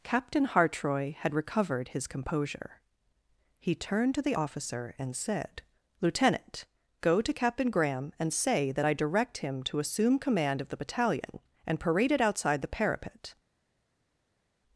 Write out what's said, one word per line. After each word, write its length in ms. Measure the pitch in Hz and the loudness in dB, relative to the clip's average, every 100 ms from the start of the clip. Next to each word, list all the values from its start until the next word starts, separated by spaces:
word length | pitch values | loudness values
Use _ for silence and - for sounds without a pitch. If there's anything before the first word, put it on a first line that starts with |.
Captain 440 | - 240 - 302 262 | -2 -2 0 0 2
Hartroy 640 | 185 165 - 147 139 139 | 4 4 2 -2 0 -2
had 200 | 139 165 | -4 -2
recovered 560 | 147 - 220 185 127 127 | 0 0 -2 0 -2 -2
his 180 | 143 - | -4 -4
composure. 760 | 135 - 156 147 - - - _ _ _ _ _ _ _ _ | -6 -2 -2 -2 -6 -12 -14 _ _ _ _ _ _ _ _
He 160 | - | -4
turned 400 | 160 - 202 254 | -2 0 0 2
to 60 | 269 | 0
the 140 | 277 | 0
officer 640 | 233 147 147 - 120 120 - | 0 -2 -4 -6 -6 -8 -6
and 180 | 131 | -6
said: 480 | 127 - 190 - - _ _ _ _ | -4 -4 -4 -4 -10 _ _ _ _
"Lieutenant, 640 | 170 - 262 165 - - - _ _ _ | -2 4 4 2 -6 -16 -16 _ _ _
go 200 | 170 180 | 2 4
to 120 | 226 | 2
Captain 360 | - 240 240 254 | 0 0 0 0
Graham 440 | 190 151 131 143 _ | 2 2 0 -6 _
and 140 | 160 | -2
say 380 | - 269 208 139 | 0 2 2 2
that 160 | 135 | 2
I 80 | 151 | 2
direct 460 | 147 151 190 247 - | 2 2 2 0 -4
him 240 | 147 135 | -4 -4
to 140 | 131 147 | -2 -2
assume 400 | 147 - 226 269 | -2 2 4 4
command 420 | - 202 143 139 | 4 2 2 -2
of 80 | 139 | -4
the 80 | - | -8
battalion 600 | - - 233 156 - - _ _ | -6 0 2 0 -4 -14 _ _
and 160 | - 160 | -4 -2
parade 300 | 175 165 254 | 2 2 2
it 100 | 285 | 4
outside 400 | 220 - 151 143 | 2 0 -2 -2
the 80 | 151 | -4
parapet. 680 | - 208 - - - - - _ _ _ _ _ _ _ _ _ _ _ _ _ | -2 -2 -2 -8 -14 -20 -20 _ _ _ _ _ _ _ _ _ _ _ _ _